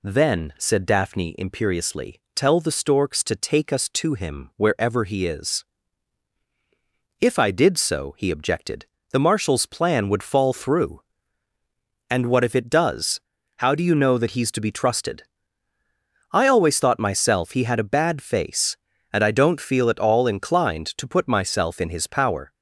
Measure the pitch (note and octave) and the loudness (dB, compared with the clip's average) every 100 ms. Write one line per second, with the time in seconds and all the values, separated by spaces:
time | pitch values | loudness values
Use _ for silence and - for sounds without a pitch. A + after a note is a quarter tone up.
0 | G2+ G#2 D#3 F#2 D#2 - - G#2 F2+ G2+ | -2 0 2 0 -4 -8 -2 -2 2 0
1 | F#2+ - E2+ - F#2 - G#2+ F2 - - | 0 -4 -6 -6 -12 -4 -2 -2 -4 -8
2 | A1 - _ - C#3 E3+ D#3+ - - C#3 | -12 -16 _ -2 2 2 0 -4 0 2
3 | C#3+ - - G#2 - D#3 D3+ C3+ - - | 2 -4 -4 -4 0 0 0 -4 -4 -4
4 | D#3+ A#2 E2+ C#2+ C2 - G#2+ - A#2 A#2+ | -4 -4 -6 -10 -14 0 0 2 0 0
5 | G2 G2+ F2+ D2+ D2 - _ _ _ _ | -2 -2 -4 -4 -6 -8 _ _ _ _
6 | _ _ _ _ _ _ _ _ _ _ | _ _ _ _ _ _ _ _ _ _
7 | _ _ B3 - G#2+ F#2+ E3 F3 - D2 | _ _ 0 2 0 4 2 4 -2 -4
8 | C#2 - F#2 D2+ - E2+ - A#1+ - _ | -6 -4 -4 -2 -2 -4 -4 -12 -14 _
9 | _ C3+ D#3 G#3 - C3 - - F3 C#3 | _ 0 2 2 2 0 0 -2 0 2
10 | G2+ G2+ - C#3 C3+ - - E3 G2 - | 2 -2 2 2 2 0 -2 0 -2 -6
11 | _ _ _ _ _ _ _ _ _ _ | _ _ _ _ _ _ _ _ _ _
12 | _ B2+ A#2+ B2 A#2+ B2+ A#2+ D#3+ D#3 B1 | _ -2 2 2 2 0 2 2 2 -2
13 | - - _ _ _ _ B2+ C#3+ F3 D3+ | -6 -6 _ _ _ _ 0 2 2 4
14 | C3+ B2 A2+ B2 A#2 - G#2+ - B2+ - | 4 2 0 -2 -4 -2 -6 0 -2 -2
15 | - - _ _ _ _ _ _ _ _ | -6 -10 _ _ _ _ _ _ _ _
16 | _ _ _ F#3+ C4+ B3+ D#3+ - C3+ - | _ _ _ 2 4 4 4 4 2 2
17 | G#2 F#2+ - G2 E2 B2+ A#2+ A#2 G#2 C#3+ | 0 0 2 0 0 -2 0 -2 0 0
18 | E3 D3+ - G#2+ - - - - _ _ | 0 -4 -2 -2 -2 -4 -4 -6 _ _
19 | _ G#2 G#2+ A2+ D3+ D#3 - C3 A#2 A2 | _ 0 2 4 2 2 -2 0 2 2
20 | A2 A2+ B2+ G2+ - F3 C#3+ D#2+ D#2+ - | 2 4 2 -2 0 0 2 -2 -8 -10
21 | C3 G3+ D3+ G#2+ F#2+ - E2 - F2 F2 | -2 -2 0 -2 0 -2 -2 -2 -6 -4
22 | - - C3 D#2 C2+ _ | -4 -2 -2 -2 -8 _